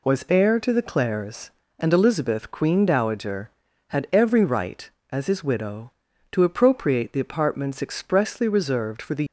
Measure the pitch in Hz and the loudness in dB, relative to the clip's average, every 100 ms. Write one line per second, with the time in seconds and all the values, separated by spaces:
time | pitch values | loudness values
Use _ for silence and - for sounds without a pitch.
0 | 135 135 - 185 202 226 247 233 - 151 | 0 -2 2 2 4 0 0 -2 -2 -2
1 | 120 107 104 - - _ _ _ 165 175 | -2 -4 -6 -12 -18 _ _ _ 2 4
2 | 220 190 131 110 - - 156 180 202 139 | 4 2 -2 -4 -6 -2 0 2 2 2
3 | 113 110 107 98 107 _ _ _ _ 143 | 0 -2 -4 -6 -8 _ _ _ _ -4
4 | - 202 226 233 180 117 92 - - _ | 2 2 4 4 4 0 -2 -10 -20 _
5 | _ 135 139 190 143 113 107 104 120 _ | _ -6 -4 -2 -2 -2 -4 -10 -16 _
6 | _ _ _ - 180 - 247 262 151 123 | _ _ _ 0 0 4 2 4 0 0
7 | 120 135 127 - 151 - 139 135 135 - | -2 -4 -4 -2 -2 -2 -6 -6 -8 -8
8 | - 185 208 - 226 202 143 127 110 113 | 0 0 0 -4 0 0 0 -2 -4 -8
9 | - 143 147 | -8 -6 -4